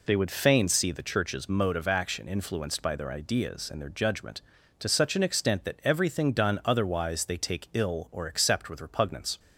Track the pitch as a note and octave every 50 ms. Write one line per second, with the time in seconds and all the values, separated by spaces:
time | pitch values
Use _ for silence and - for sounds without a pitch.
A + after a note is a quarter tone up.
0 | _ - G#2 G2 G2 F2+ - - - C#3+ C#3 C3 G2+ F2 - - - F2+ E2 -
1 | - - - G2+ F2 - - C2+ - - G2 G2 G2 F#2 F2 E2+ D#2+ F#2+ F#2+ F#2
2 | F2+ - - - G#1+ C#2 F#2+ G2+ F#2 - F#2+ E2 D2+ D2 - - - E2 D2+ D2
3 | D2 C2+ C2+ D2 D2+ - A2+ B2 G2 C#2 G1+ - - - - D2+ C#2+ C#2+ F#2+ -
4 | A2 A2 G2+ - - A1+ G#1+ - - - _ - _ _ _ _ - G#2+ - -
5 | D3+ - - G3 G3 F3+ - - - B2+ G#2 F2 - E2+ - - - C3 D#3 D#3+
6 | F#3+ E3 - - D#3 C#3+ A#2 A2+ G#2+ G#2 G2+ F#2+ - A#2 B2 A#2+ G#2+ F2+ F2 E2+
7 | E2+ E2 E2+ E2 - - F2+ E2+ - - F#2 E2 - _ - A2+ A2 F#2 E2+ D#2+
8 | E2+ - - F#2+ E2+ - - - - - G#2+ F2+ - - D#2+ D2+ D#2 D#2 - -
9 | A2 F2 D#2+ A#1+ - - - - _ - _